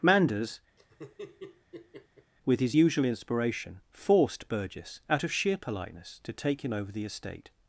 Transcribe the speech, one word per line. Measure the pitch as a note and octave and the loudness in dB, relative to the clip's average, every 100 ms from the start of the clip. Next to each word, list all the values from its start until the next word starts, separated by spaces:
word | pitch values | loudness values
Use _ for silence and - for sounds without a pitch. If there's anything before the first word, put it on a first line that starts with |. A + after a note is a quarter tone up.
Manders, | E3+ G3 D#3 G#2 A2+ - _ _ _ _ C#3+ - - _ - _ _ - - - _ _ _ _ | 6 6 4 2 -4 -10 _ _ _ _ -20 -16 -18 _ -20 _ _ -20 -20 -20 _ _ _ _
with | - B2 | 0 2
his | B2+ | 4
usual | C#3+ E3 D3 C3 | 6 4 4 0
inspiration, | A2+ - A#2+ A#2 - - F#2 _ | -2 -4 -2 -2 -4 -12 -16 _
forced | - - G3+ C#3+ - - | -10 4 6 6 0 -6
Burgess | A2 F#2+ - - - - | -6 -6 -10 -14 -18 -2
out | D3+ | -2
of | E3 | 0
sheer | - G3 G3 | -2 -2 -2
politeness | - G2+ F#2+ E2+ - - | -6 -8 -8 -12 -18 -14
to | - | -14
take | A2+ C#3+ C#3+ | -4 -4 -2
him | C3+ | -4
over | G#2+ G2+ | -4 -6
the | G#2 G#2 | -8 -8
estate. | - G2 F2 - _ | -10 -12 -12 -16 _